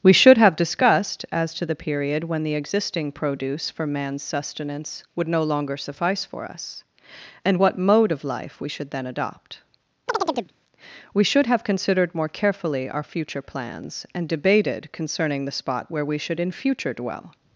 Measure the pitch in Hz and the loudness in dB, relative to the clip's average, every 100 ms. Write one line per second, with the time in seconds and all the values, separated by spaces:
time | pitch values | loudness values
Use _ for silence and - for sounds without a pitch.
0 | 185 185 262 247 214 160 170 - 247 165 | 8 8 10 10 8 6 -4 2 4 4
1 | 208 - - 170 165 - 165 156 - 143 | 0 -10 -6 -2 -2 -4 -4 -4 -4 -2
2 | 143 151 165 160 156 151 147 208 - 175 | -2 -2 -2 -2 -2 -2 -2 -4 -2 -4
3 | 147 - 147 139 135 147 - - 151 143 | -6 -2 -2 -2 -4 -4 -6 -6 -4 -2
4 | 139 139 - 143 147 - 147 143 156 - | -4 -6 -6 -6 -6 -8 -8 -8 -10 -14
5 | - - 165 165 156 147 143 143 - 143 | -10 -6 -2 0 0 -2 -2 -6 -8 -4
6 | 175 196 - - - 165 - - _ _ | -2 -2 -6 -10 -10 -12 -14 -14 _ _
7 | - - - - 190 180 190 - 185 220 | -20 -20 -20 -4 -2 4 2 2 4 4
8 | 214 147 139 123 131 - 143 - 143 139 | 4 0 -4 -6 -8 -10 -10 -8 -8 -6
9 | 127 123 120 - _ - _ _ _ _ | -6 -6 -6 -8 _ -20 _ _ _ _
10 | - - 403 269 190 _ _ _ - - | -6 -2 -2 -2 -6 _ _ _ -20 -20
11 | - 196 208 - 233 240 - 190 - 185 | -4 2 4 4 4 2 2 0 2 2
12 | 175 170 156 - 202 190 165 135 131 147 | 2 0 -4 0 0 0 -2 -2 -2 -6
13 | 147 165 156 143 - 139 117 82 - - | -4 -6 -4 -8 -8 -8 -8 -10 -10 -12
14 | - 175 160 156 190 214 165 107 - - | -8 -6 -2 0 4 4 4 -4 -10 -8
15 | 156 - 156 143 139 - - 123 - 156 | -8 -2 -2 -2 -4 -6 -4 -4 -4 -4
16 | 147 151 - 165 175 - 269 269 143 117 | -2 -4 -4 -2 -4 -2 -2 0 -4 -4
17 | 120 78 170 _ _ | -6 -8 -12 _ _